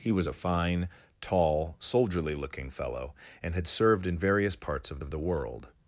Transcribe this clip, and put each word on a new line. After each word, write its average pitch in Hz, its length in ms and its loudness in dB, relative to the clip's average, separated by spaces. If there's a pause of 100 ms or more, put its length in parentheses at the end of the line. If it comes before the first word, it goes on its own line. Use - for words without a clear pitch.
He 113 100 0
was 92 160 4
a 71 60 -2
fine, 87 560 0 (320)
tall, 80 580 2
soldierly 87 560 2
looking 67 360 -8
fellow, 64 440 -8 (300)
and 85 100 -4
had 87 140 -2
served 110 380 4
in 87 120 0
various 98 380 2
parts - 340 -6
of 69 120 -10
of 69 120 -8
the 78 80 -4
world. 65 500 -4 (180)